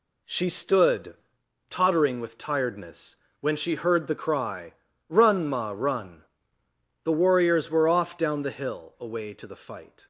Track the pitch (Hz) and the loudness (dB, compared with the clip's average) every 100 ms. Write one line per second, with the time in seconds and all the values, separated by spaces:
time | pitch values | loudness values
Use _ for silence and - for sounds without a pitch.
0 | _ _ _ - 180 - - 196 165 110 | _ _ _ -4 0 0 2 4 4 4
1 | 87 - _ _ _ _ _ - 185 170 | -6 -20 _ _ _ _ _ 0 2 4
2 | 147 123 117 - - 143 127 104 87 - | 2 0 -8 -10 -4 -2 -2 -4 -12 -10
3 | - - _ _ 147 151 170 156 175 175 | -10 -10 _ _ -2 0 -2 0 2 2
4 | 151 147 - 147 117 95 85 _ _ _ | 0 -4 0 0 -2 -6 -12 _ _ _
5 | _ 165 226 196 151 131 110 101 139 127 | _ 4 6 4 -2 -2 -4 -2 -2 -2
6 | 95 80 _ _ _ _ _ _ _ _ | -8 -18 _ _ _ _ _ _ _ _
7 | - 156 185 185 170 170 143 160 160 175 | -2 2 4 4 4 2 2 2 4 2
8 | 170 - 156 147 139 135 135 95 80 _ | 0 -2 -2 0 -4 -4 -6 -6 -12 _
9 | 120 113 107 101 98 95 - 101 80 - | -8 -6 -8 -10 -12 -14 -14 -16 -16 -20